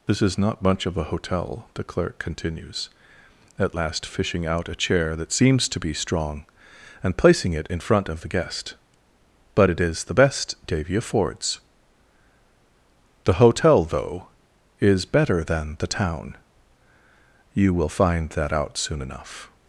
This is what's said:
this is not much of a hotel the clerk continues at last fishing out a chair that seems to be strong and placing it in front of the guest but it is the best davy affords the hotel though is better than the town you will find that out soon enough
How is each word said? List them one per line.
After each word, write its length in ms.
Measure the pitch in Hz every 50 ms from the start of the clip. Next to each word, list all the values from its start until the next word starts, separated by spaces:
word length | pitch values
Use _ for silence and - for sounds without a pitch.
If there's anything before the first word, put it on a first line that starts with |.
| _
this 140 | - 104 -
is 160 | 113 95 90
not 260 | - 98 101 - - 95
much 220 | 95 95 - -
of 120 | 92 87
a 80 | 95 78
hotel 640 | - 87 82 - - 92 87 - - - 117 - _ _
the 80 | - -
clerk 340 | - - - 87 - -
continues 720 | _ - - 78 - - 85 80 78 - 73 - - - - _ _ _ _ - - - _ _ _ _ _ _ -
at 160 | - - -
last 300 | 87 82 78 - - -
fishing 420 | - - - 92 - - 87 85
out 220 | 80 82 85 85 -
a 60 | 87
chair 400 | - - - 101 87 82 80 80
that 160 | 80 80 -
seems 380 | - - 127 131 135 127 - -
to 100 | - 90
be 140 | - 82 73
strong 520 | - - - - 82 78 76 76 73 - _ _ _ - - - - - - - - -
and 140 | 95 87
placing 360 | - - 175 170 - - 92 82
it 140 | 76 78
in 120 | - 87 82
front 300 | - - 113 101 95 -
of 120 | 80 80
the 60 | -
guest 480 | 85 - 92 80 - - - - - - _ _ _ _ _ _ _ _ _ _ _ _ _ _ _ _
but 160 | - 98
it 120 | 92 85 80
is 260 | 90 85 80 - -
the 80 | - 90
best 420 | 110 135 135 - - - - - _ -
davy 300 | - 90 78 76 82 90
affords 640 | 107 - - - 113 90 65 - - - - - - _ _ _ _ _ _ _ _ _ _ _ _ _ _ _ _ _ _ _ _ _ _ _ _ _ _ _ _ _ _ _ _ _
the 80 | - 92
hotel 500 | 85 120 117 117 - - 165 147 101 82
though 460 | 78 82 71 - - 78 90 - _ _ _ _ _ _ _ _ _ _ _
is 240 | - 101 98 92 87
better 400 | - - 143 156 - 95 85 82
than 320 | - 85 80 78 76 76 -
the 80 | -
town 500 | - - - 104 87 82 69 50 - - - _ _ _ _ _ _ _ _ _ _ _ _ _ _ _ _ _ _ _ _ _ _
you 220 | _ 101 98 95 87
will 160 | 87 82 -
find 400 | - - 101 87 87 82 80 76
that 240 | - 80 76 73 80
out 240 | 76 71 - -
soon 240 | - - - 82 71
enough 480 | 65 65 64 64 - - - - - - _ _ _